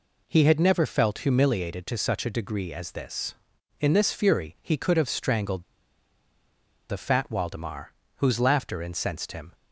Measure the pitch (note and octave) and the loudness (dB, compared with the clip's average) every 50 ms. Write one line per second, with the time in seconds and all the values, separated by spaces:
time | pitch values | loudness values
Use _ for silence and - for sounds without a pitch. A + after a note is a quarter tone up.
0 | _ _ _ _ _ _ - D#3+ D3 D3+ D#3+ D3 E3+ F#3 F#3 - D#3 - - - | _ _ _ _ _ _ 4 6 6 6 6 6 4 4 4 4 0 0 2 2
1 | A#2+ G#2+ G2+ - - C#3+ C3 B2 C#3 C#3 A#2+ F#2+ F2 E2+ E2 F#2 F2+ - A#2 G#2+ | 2 2 2 0 0 2 4 4 4 4 2 0 -2 -4 -6 -8 -6 -6 -6 -4
2 | - - G2 - - A#2+ G2 A#2 G#2 - G#2+ G2+ F#2+ F2 C#2+ D#2+ F2 - - D#2+ | -2 -2 -2 -2 -4 -4 -4 -4 -4 -2 -4 -4 -2 -4 -6 -8 -10 -8 -10 -10
3 | C2+ - - - - - - _ _ _ _ _ _ _ _ _ - C#3+ D#3 G3 | -10 -8 -8 -8 -8 -8 -10 _ _ _ _ _ _ _ _ _ 0 2 2 2
4 | G#3+ - - - G#3 G3+ D#3+ G2 D#2+ D#2 - _ _ - D#3+ - - - F3 D#3+ | 2 0 -2 0 2 2 2 2 -2 -6 -12 _ _ -2 -2 0 2 2 2 2
5 | D3 - - - - - A#2+ A2 G2+ F#2+ F#2+ F2+ - _ _ _ _ _ _ _ | 2 0 -4 -4 -2 0 0 0 0 -2 -4 -4 -6 _ _ _ _ _ _ _
6 | _ _ _ _ _ _ _ _ _ _ _ _ _ _ _ _ _ - G#2 - | _ _ _ _ _ _ _ _ _ _ _ _ _ _ _ _ _ -8 -8 -8
7 | - - C3 B2+ C3 - A2+ G2 F2 E2 - D#2+ E2+ D#2+ D#2 C#2+ D2 - _ _ | -2 0 0 0 0 -2 -4 -2 -2 -4 -4 -8 -8 -8 -8 -10 -14 -16 _ _
8 | _ _ _ _ C#3+ C3 A#2 A2+ B2 B2+ D3 C#3 - - G2+ E2 E2+ F2 E2+ - | _ _ _ _ 0 0 2 2 2 2 2 2 0 -4 -6 -6 -6 -6 -6 -4
9 | - F#2+ E2+ - - - - E2 D2+ F2 - _ _ _ | -4 -4 -4 -6 -10 -10 -10 -12 -12 -14 -20 _ _ _